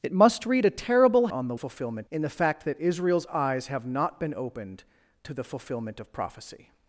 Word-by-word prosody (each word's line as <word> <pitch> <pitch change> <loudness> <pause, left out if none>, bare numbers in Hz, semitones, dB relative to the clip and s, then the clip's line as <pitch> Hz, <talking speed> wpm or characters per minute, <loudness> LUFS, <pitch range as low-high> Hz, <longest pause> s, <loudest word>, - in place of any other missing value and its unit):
It - - -4
must 220 +4 +6
read 255 -1 +3
a 200 - +6
terrible 245 0 +5
on 130 -8 -4
the 120 - -4
fulfillment 115 -3 -8
in 155 -1 -3
the 150 - -2
fact 155 0 -1
that 150 -1 -4
Israel's 175 0 +1
eyes 130 -2 -1
have 135 -3 -6
not 135 +3 -2
been 160 -3 -4
opened 115 -8 -10 0.4
to - - -11
the - - -7
fulfillment 115 -3 -9
of - - -15
prophecy. - - -10
150 Hz, 200 wpm, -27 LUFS, 125-185 Hz, 0.4 s, must